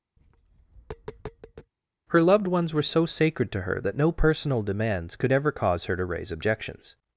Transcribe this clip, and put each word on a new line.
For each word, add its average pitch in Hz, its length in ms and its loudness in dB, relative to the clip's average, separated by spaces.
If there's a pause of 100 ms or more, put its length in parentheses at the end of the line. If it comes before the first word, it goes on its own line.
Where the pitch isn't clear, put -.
(2000)
Her 170 140 4
loved 190 260 4
ones 170 260 0
were 151 80 2
so 160 240 2
sacred 156 460 0
to 95 100 -4
her 92 200 -4
that 98 140 -2
no 151 160 2
personal 151 500 0
demands 101 540 -2
could 127 160 0
ever 139 200 2
cause 90 340 0
her 92 100 0
to 90 80 -2
raise 85 280 -6
objections. - 640 -4 (200)